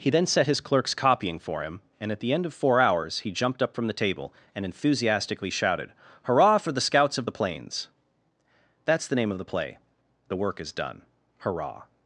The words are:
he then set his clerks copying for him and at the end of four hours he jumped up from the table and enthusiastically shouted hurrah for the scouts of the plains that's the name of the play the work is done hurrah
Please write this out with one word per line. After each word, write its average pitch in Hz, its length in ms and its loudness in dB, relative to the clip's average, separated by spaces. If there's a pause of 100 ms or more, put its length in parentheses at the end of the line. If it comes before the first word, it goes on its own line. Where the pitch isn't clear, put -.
he - 80 2
then 160 180 4
set 151 200 2
his 143 160 0
clerks - 320 0
copying 101 460 0
for 78 220 -6
him 78 200 -10 (180)
and 107 100 -6
at 104 120 -6
the 120 100 -2
end 170 140 0
of 151 80 -8
four 127 260 4
hours 85 400 2
he 98 120 -6
jumped 127 300 -2
up 123 120 -2
from 117 140 -2
the 107 40 -2
table 85 420 -4 (220)
and 101 80 -4
enthusiastically 107 880 0
shouted 87 420 -2 (300)
hurrah 190 360 4
for 170 140 -4
the 127 80 -4
scouts 143 380 2
of 123 80 -6
the 117 80 -4
plains 82 560 -6 (1000)
that's 160 220 0
the - 80 -2
name 113 160 2
of 92 80 -4
the 92 40 -8
play 78 360 -4 (480)
the 95 80 -4
work 98 260 -4
is 80 100 -10
done 65 300 -8 (380)
hurrah 73 460 -6 (200)